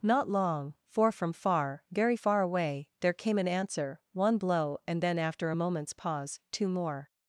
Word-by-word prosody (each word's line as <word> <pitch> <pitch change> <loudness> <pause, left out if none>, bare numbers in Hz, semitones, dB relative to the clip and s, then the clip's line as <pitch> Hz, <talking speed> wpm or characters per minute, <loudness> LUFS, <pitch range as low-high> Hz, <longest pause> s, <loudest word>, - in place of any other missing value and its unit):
Not 245 +6 +4
long; 170 -7 0
for 225 0 +4
from 175 -5 -3
far, 160 -5 0
very 225 +5 +3
far 205 -3 +3
away, 160 -6 -1
there 180 -1 +4
came 215 +4 0
an 185 -2 +2
answer, 180 -7 -2
one 210 +4 +4
blow, 170 -8 +1
and 170 0 -2
then, 175 -1 +2
after 160 +1 -1
a 160 - -1
moment's 165 -3 -1
pause, 145 -4 -5
two 205 - 0
more. 160 -7 -3
175 Hz, 180 wpm, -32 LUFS, 155-195 Hz, -, Not